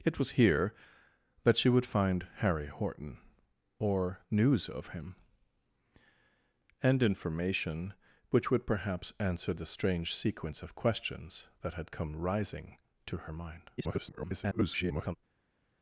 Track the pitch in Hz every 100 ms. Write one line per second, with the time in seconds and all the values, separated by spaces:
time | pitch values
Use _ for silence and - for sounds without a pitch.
0 | - - 135 - 110 73 98 - - -
1 | _ _ _ _ 123 113 127 123 - 104
2 | 95 90 - - 104 80 73 - 95 -
3 | 73 62 - _ _ _ _ _ 107 95
4 | 90 92 _ 104 120 117 - - - 85
5 | 73 - _ _ _ _ _ _ _ _
6 | _ _ _ _ _ _ _ _ 131 131
7 | 117 95 85 80 90 98 85 80 92 -
8 | _ _ _ 123 - 123 - 104 98 90
9 | - - 101 85 - 82 82 - 98 87
10 | 82 - 110 - 80 - 85 - 117 110
11 | - - 80 - - _ - - 80 -
12 | 80 78 87 104 98 78 - - _ _
13 | - 90 - 80 85 82 - - - 82
14 | - - 87 92 104 - 90 - 92 85
15 | - 85 _ _ _ _ _ _